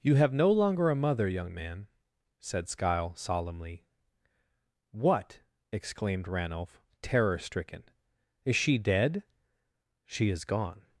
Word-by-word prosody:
"You 145 +1 +6
have 145 -1 +6
no 160 +8 +6
longer 200 -5 +4
a 150 - +3
mother, 140 -7 +1
young 90 -1 -4
man," 85 +3 -10 0.5
said 85 -1 -5
Skyle, 85 -2 -1
solemnly. 85 0 -6 1.0
"What!" - - +1 0.3
exclaimed 95 -4 -4
Ranulph, 85 -1 -5 0.2
terror - - +3
stricken; - - -8 0.6
"is 125 - +1
she 140 +1 +4
dead?" 105 - +2 0.8
"She 110 -3 0
is 85 -3 -5
gone." 100 -3 -4
95 Hz, 120 wpm, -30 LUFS, 85-140 Hz, 1.0 s, You